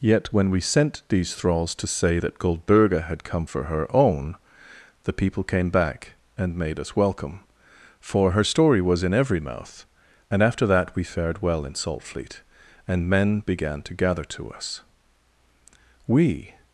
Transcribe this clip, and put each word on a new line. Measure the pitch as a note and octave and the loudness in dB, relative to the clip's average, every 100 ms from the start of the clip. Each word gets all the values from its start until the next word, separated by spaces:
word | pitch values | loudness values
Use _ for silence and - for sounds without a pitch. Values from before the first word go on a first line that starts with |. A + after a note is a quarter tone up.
Yet | A2 G#2+ - | 4 2 2
when | G#2+ F#2+ | 2 2
we | F#2 | 2
sent | - D3+ D3+ - _ | 2 2 2 -2 _
these | G2 F2 | 0 0
thralls | - F2+ E2 E2+ | -2 0 0 -2
to | - | -6
say | E2+ - F2+ | -6 0 0
that | E2+ E2 - | 2 -2 -2
Goldberga | F2+ E2 - G#2 G#2+ E2+ | -2 -2 4 6 6 2
had | D#2 D#2+ | -2 -10
come | - F2 | -6 -6
for | D#2+ - | -4 -6
her | C#2+ D#2 D2+ | -4 -4 0
own, | B2+ C3+ D2+ C#2+ E2+ _ _ - - - _ | 2 2 0 -6 -10 _ _ -20 -20 -20 _
the | - | -8
people | - G2 G2 | -2 -2 -2
came | F#2 F#2+ F2+ | -2 -2 2
back | F#2 D#2+ B1 - _ _ - | 2 0 -4 -18 _ _ -6
and | F2+ | -4
made | E2+ D#2+ D2 | -4 -6 -6
us | C#2 | -4
welcome, | - G2+ F#2+ C#2 F#2+ _ _ _ - - _ | 0 0 -2 -10 -12 _ _ _ -20 -20 _
for | - G2+ F#2+ | -2 2 2
her | G2 | 2
story | G#2 - D#3+ A2+ | 2 4 4 4
was | F2+ F2 | 2 0
in | F2+ | 2
every | G#2 C3+ F2+ | 0 0 -2
mouth; | C#2+ G#1+ G1+ - - _ _ _ _ | -4 -12 -16 -20 -20 _ _ _ _
and | G2 | 2
after | A2 - A2 | 2 2 4
that | F#2 F2+ - | 4 2 -4
we | |
fared | F2 - E2 E2 | -4 -4 -4 -2
well | F2+ D#2+ | -2 -2
in | C#2 | -4
Saltfleet, | - - C#2+ - - - - _ _ - - - | -8 -8 -8 -10 -14 -14 -18 _ _ -20 -18 -4
and | F2+ F2 | -2 2
men | F#2+ G2+ G#2 | 2 2 0
began | - F2+ D2+ D2 | -2 -4 -4 -6
to | - | -10
gather | F2 F#2 E2 | -2 0 0
to | D2 - - | -6 -12 -14
us. | - - - _ _ _ _ _ _ _ _ _ _ _ _ - | -12 -14 -14 _ _ _ _ _ _ _ _ _ _ _ _ 0
We | B2 E3 D2 F#2 - _ | 2 4 0 -8 -20 _